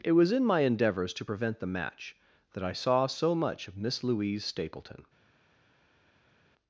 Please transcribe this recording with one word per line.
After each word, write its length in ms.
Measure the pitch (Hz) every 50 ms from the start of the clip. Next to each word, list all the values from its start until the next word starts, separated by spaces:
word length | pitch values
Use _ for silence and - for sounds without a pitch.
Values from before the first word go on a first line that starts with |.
| -
"It 100 | - 165
was 180 | 170 170 175
in 120 | 226 269 254
my 180 | 226 190 160
endeavors 520 | 143 131 120 107 120 107 90 92 90 90 -
to 120 | -
prevent 360 | 110 - 107 101 120 113 110 -
the 80 | -
match 480 | 92 92 92 82 - - - - - - _ _ _ _ _ _ _
that 100 | - 101
I 100 | 92 90
saw 340 | 90 - - 131 127 127 131
so 280 | 131 - - 160 165 170
much 320 | 165 165 117 - - -
of 100 | - 92
Miss 280 | 98 104 120 131 - -
Louise 400 | 127 120 107 104 101 101 104 -
Stapleton." 600 | - - - 82 78 - 69 - - 76 - - _ _ _ _ _ _ _ _ _ _ _ _ _ _ _ _ _ _ _ _ _ _ _ _ _ _ _ _ _ _ _ _